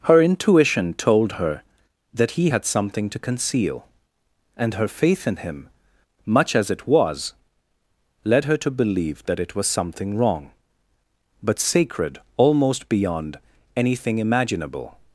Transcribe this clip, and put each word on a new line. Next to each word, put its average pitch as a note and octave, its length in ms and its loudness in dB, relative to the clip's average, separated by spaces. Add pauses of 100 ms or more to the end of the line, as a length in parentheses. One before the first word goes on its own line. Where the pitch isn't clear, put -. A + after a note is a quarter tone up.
Her E3 160 6
intuition D#3+ 720 2
told A2 400 2
her D#2 300 -4 (500)
that A2+ 180 0
he E3+ 220 0
had A#2 160 -2
something G#2 440 -2
to A2+ 100 -8
conceal, A#2 680 -4 (680)
and A2+ 200 -4
her G#2+ 120 0
faith F3+ 380 0
in G2+ 120 -2
him, D2 320 -12 (560)
much B2+ 300 2
as G#2 140 2
it F2+ 160 -4
was, F2+ 480 0 (880)
led B2+ 220 2
her D3+ 140 0
to D3 120 -4
believe G2 540 -2
that F2 160 -4
it - 160 -6
was G2+ 100 -4
something G2 500 -4
wrong, F2+ 360 0 (880)
but G#2+ 180 -2
sacred E2 600 -2 (160)
almost C3+ 520 2
beyond E2 500 -2 (380)
anything B2 420 -2
imaginable. G#2+ 800 -2 (160)